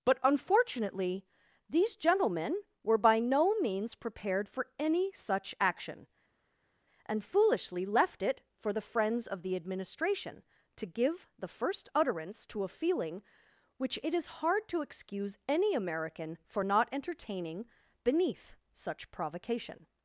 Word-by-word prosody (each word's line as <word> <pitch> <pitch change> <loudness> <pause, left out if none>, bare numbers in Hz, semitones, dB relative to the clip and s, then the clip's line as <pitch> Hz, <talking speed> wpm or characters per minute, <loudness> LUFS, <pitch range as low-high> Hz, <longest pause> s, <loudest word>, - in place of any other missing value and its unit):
But 260 +1 +6
unfortunately 230 - +3 0.4
these 390 +7 +3
gentlemen 340 - +2 0.2
were 225 +2 +5
by 225 0 +7
no 290 - +4
means 220 - -1
prepared 205 -3 -3
for 260 -1 -4
any 330 +6 +2
such 195 - -2
action, - - 0 1.0
and 215 -1 -2
foolishly 395 - +3
left 220 - +3
it - - 0
for 210 - -2
the 220 +1 -3
friends 225 +2 0
of 195 -3 -6
the 185 0 -2
administration 190 - -3 0.3
to 220 - -5
give 260 - -1
the - - -8
first 390 - -3
utterance 205 - 0
to 205 - -4
a 190 - -2
feeling 190 - -2 0.6
which 260 -1 -1
it 320 +2 -1
is 345 -3 -1
hard 385 +7 +1
to 340 -3 -1
excuse 200 -7 -6
any 365 +9 +3
American 160 - -4
for 200 - -2
not 205 +4 +4
entertaining 215 - -6 0.4
beneath 330 +9 +1 0.2
such - - -7
provocation. 180 +9 -5
230 Hz, 135 wpm, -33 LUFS, -, 1.0 s, by